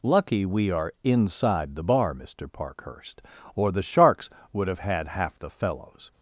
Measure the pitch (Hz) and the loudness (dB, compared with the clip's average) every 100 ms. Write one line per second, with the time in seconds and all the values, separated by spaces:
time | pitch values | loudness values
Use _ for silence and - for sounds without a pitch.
0 | 117 190 196 107 95 104 104 85 80 _ | 2 2 2 -2 0 0 0 -2 -4 _
1 | 131 123 101 - 120 90 71 73 85 131 | 0 2 2 0 0 0 -4 -6 0 0
2 | 90 67 65 - 73 - 71 - - - | 0 -4 -14 -14 -14 -10 -12 -12 -18 -18
3 | - - - - - - 101 95 92 - | -20 -20 -20 -20 -12 -2 0 0 0 6
4 | 165 - - - - 101 95 90 101 87 | 6 6 -8 -20 -10 -4 -4 -4 -4 -4
5 | 80 95 90 _ - _ 101 78 - _ | -4 -4 -6 _ -16 _ -6 -6 -12 _
6 | - _ | -20 _